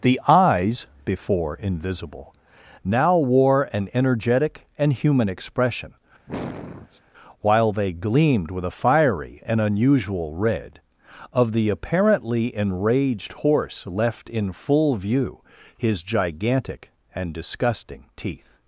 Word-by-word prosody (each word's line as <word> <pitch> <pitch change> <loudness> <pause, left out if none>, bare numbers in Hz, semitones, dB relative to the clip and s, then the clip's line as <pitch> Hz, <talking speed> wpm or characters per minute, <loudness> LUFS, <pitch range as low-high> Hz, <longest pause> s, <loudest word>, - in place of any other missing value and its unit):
The 125 0 +4
eyes, 120 - +5 0.2
before - - -2
invisible, 95 -1 -7 0.5
now 135 - +3
wore 135 0 +4
an 100 -1 -3
energetic 125 +3 +1
and 145 0 +2
human 130 -3 +2
expression, 120 +5 -3 1.5
while 110 +1 +4
they 100 -3 -2
gleamed 110 - +2
with 90 -1 -6
a 90 - -4
fiery - - +2
and 115 -1 0
unusual 105 - +1
red; 110 +7 -3 0.5
of 125 -3 +2
the 110 -2 +1
apparently 125 - +1
enraged 110 +3 -1
horse 150 -7 -1
left 110 +5 -3
in 110 -4 -3
full 140 - +1
view 115 +7 -2 0.4
his 110 -8 -1
gigantic 110 +5 -2 0.2
and 90 -2 -6
disgusting 105 +8 -5
teeth. - - -10
115 Hz, 110 wpm, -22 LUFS, 100-130 Hz, 1.5 s, eyes